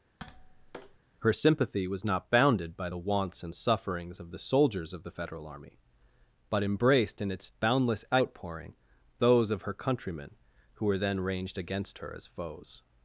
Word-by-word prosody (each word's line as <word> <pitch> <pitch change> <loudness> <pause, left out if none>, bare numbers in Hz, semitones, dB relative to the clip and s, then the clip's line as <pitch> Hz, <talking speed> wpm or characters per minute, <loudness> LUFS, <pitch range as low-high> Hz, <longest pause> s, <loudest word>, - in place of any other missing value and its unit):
Her 110 - +4
sympathy 130 -12 +3
was 95 +2 -5
not 90 -3 -1
bounded 120 -10 +5
by 90 -2 -5
the 90 0 -6
wants 95 0 -2
and 85 -1 -9
sufferings 90 -5 -1
of 85 - -13
the 90 - -11
soldiers 120 - +2
of - - -10
the - - -11
federal 80 -1 -9
army, 70 -3 -16 0.7
but 105 - +1
embraced 110 +4 +3
in 100 - -2
its 95 -2 -7
boundless 115 -1 +1
outpouring 85 - -1 0.4
those 120 -2 +6
of 105 -3 -2
her 100 - -5
countrymen 95 - -5 0.4
who 110 - -4
were 100 -2 +2
then 100 -1 0
ranged 95 0 -4
against 95 +1 -5
her - - -10
as - - -7
foes. - - -10
100 Hz, 160 wpm, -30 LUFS, 90-115 Hz, 0.7 s, those